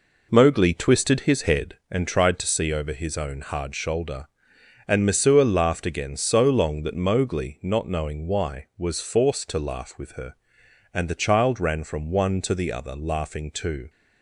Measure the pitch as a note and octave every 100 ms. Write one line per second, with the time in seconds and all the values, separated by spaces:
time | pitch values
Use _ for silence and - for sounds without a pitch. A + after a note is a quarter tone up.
0 | _ _ _ A#2 C#3 C3+ F2+ F2 - B2+
1 | - C3+ - C#3 - C#2+ - - _ F#2
2 | F2+ - F2+ F2+ - - D#2+ D2+ D2 C#2+
3 | D#2+ D2+ C#2+ C#2 - D2+ C#2 - - D#2+
4 | E2 C2+ - _ _ _ _ _ - G#2
5 | G2+ F#2+ C3+ C#3+ C3 F2+ E2 E2 F2+ D2
6 | C#2 C#2+ - A2+ C3+ B2+ D#2+ D2+ D2+ E2+
7 | F#2 A#2 C3 D#2 C2 D2 F2+ A2 - F2
8 | D#2 D2+ D#2+ G2+ D#2+ C2+ - - F2 D#2+
9 | - A2+ C3+ - - E2 C#2+ B1+ B1 -
10 | D2 - B1+ - _ _ _ _ _ F2+
11 | E2+ E2+ - G#2+ B2+ A#2 E2+ D#2 D#2 D#2
12 | D2+ F#2+ F#2+ F#2+ - F#2 E2+ A#1+ B1+ C#2
13 | D#2+ D#2 D2+ D#2 D2+ - F2+ C#2+ B1 _
14 | _ _